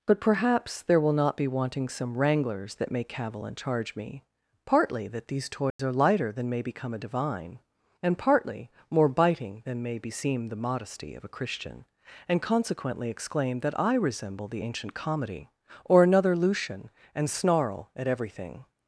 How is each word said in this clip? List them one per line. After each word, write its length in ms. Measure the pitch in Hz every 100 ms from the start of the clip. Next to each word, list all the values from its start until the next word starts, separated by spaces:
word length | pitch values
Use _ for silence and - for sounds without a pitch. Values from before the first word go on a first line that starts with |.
But 160 | - 202
perhaps 600 | 220 202 240 240 - -
there 180 | - 170
will 140 | 151
not 240 | 147 147 -
be 100 | 139
wanting 400 | 131 127 139 131
some 300 | - 123 120
wranglers 580 | 143 151 123 98 101
that 160 | - -
may 120 | 123
cavil 420 | 120 - 113 113
and 100 | 113
charge 400 | 120 135 120 110
me, 280 | - 113 139 _ _ _ _
partly 420 | - 285 - 120 101
that 200 | 113 -
these 220 | 135 -
toys 340 | - 135 -
are 100 | 135
lighter 380 | 127 151 208 117
than 180 | 110 123
may 140 | 120
become 300 | 123 - 127
a 60 | 113
divine, 600 | 110 127 147 98 85 127 _ _ _ _
and 160 | 180 180
partly 540 | - 285 - 107 123 _ _
more 200 | 160 151
biting 520 | 127 170 170 107 107
than 180 | 127 120
may 160 | 120 117
beseem 480 | 117 - 143 127 117
the 80 |
modesty 580 | 107 120 127 107 - 76
of 100 | 60
a 80 | -
Christian, 540 | - - - - 60 - _ - - -
and 140 | 175
consequently 680 | - 226 226 185 131 120 117
exclaim 500 | 110 - 156 131 123
that 200 | 143 -
I 140 | 202
resemble 540 | 254 160 107 101 98 104
the 160 | 113
ancient 320 | 113 117 -
comedy, 560 | - 156 156 113 82 71 _ _ -
or 180 | - 180
another 320 | 180 190 185
Lucian, 560 | 175 180 202 - 98 120 _ _
and 160 | - 151
snarl 640 | - 185 165 123 95 85
at 120 | - 131
everything. 580 | 123 110 - 87 65 - _